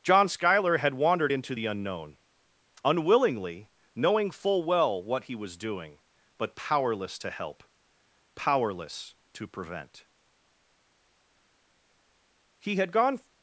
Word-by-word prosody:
John 195 +3 +7
Schuyler 175 0 +4
had 145 -2 +1
wandered 150 +1 +3
into 130 -1 -2
the 115 -3 -4
Unknown. 95 -9 -6 0.7
Unwillingly, 115 - +2 0.2
knowing 210 -2 +2
full 190 0 0
well 165 - +2
what 130 +7 -3
he 125 - -9
was 100 -6 -10
doing, 85 -8 -8 0.4
but - - -5
powerless 115 -10 -1
to - - -7
help - - -10 0.7
powerless - - -2 0.2
to - - -11
prevent - - -12 2.6
he 205 -1 -2
had 190 -2 0
gone.... 245 +2 +3
140 Hz, 110 wpm, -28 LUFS, -, 2.6 s, John